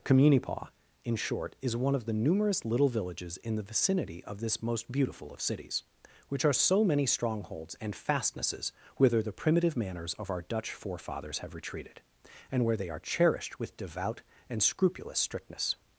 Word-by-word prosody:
Communipaw, 135 0 +5 0.3
in 115 - -1
short, 110 - -3
is 125 -3 -1
one 135 +3 +2
of 130 -5 -1
the 115 - -2
numerous 180 - +2
little 120 +5 +4
villages 90 -6 -4
in 115 -2 -4
the 110 - -2
vicinity 115 - +1
of 105 -1 -9
this 115 -1 0
most 115 +1 -3
beautiful 135 0 -1
of - - -15
cities, - - -2 0.4
which 140 +2 -2
are 150 -2 +5
so 190 +10 +6
many 145 -8 +3
strongholds 105 -10 -1
and 105 -3 -6
fastnesses - - 0 0.3
whither 120 -4 +6
the 110 -1 -5
primitive 165 - +2
manners 90 -7 -3
of 105 -2 -9
our 90 -2 -2
Dutch 110 +3 -4
forefathers 75 -5 -6
have - - -10
retreated, - - -9 0.5
and 125 -2 +2
where 115 -1 +2
they 95 -3 -4
are 80 -1 -7
cherished - - +2
with - - -6
devout - - -5 0.3
and 110 -4 +1
scrupulous 190 - +2
strictness. - - -1
115 Hz, 175 wpm, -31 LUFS, 105-140 Hz, 0.5 s, so